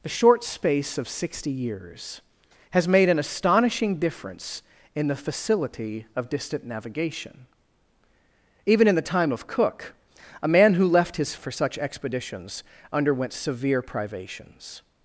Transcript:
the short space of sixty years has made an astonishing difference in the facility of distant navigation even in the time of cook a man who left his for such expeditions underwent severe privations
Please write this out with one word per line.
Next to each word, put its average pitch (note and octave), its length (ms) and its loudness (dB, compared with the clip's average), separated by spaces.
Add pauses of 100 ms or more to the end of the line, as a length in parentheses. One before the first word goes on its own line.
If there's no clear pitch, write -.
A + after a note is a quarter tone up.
the D#3 60 -10
short A#3 340 6
space - 540 -2
of C3 100 -6
sixty - 440 -8
years G#2 680 -8 (480)
has F3 180 2
made F#3 220 6
an D#3+ 100 2
astonishing G3+ 760 0
difference A#2+ 640 -8 (340)
in D3+ 120 0
the C#3+ 80 0
facility A#2+ 920 -4 (100)
of B2 140 -4
distant C#3 360 -6
navigation B2 800 -8 (1200)
even G#3+ 220 6
in F#3+ 80 6
the D#3+ 60 2
time E3+ 300 0
of - 160 -6
cook - 460 -2 (480)
a D#3+ 60 -2
man F#3 260 6
who F#3 140 4
left F3 300 2
his D3 200 -4
for C3 140 -10
such - 260 2
expeditions B2 840 -2 (280)
underwent C#3 420 0
severe C3 480 -2
privations - 1000 -10 (220)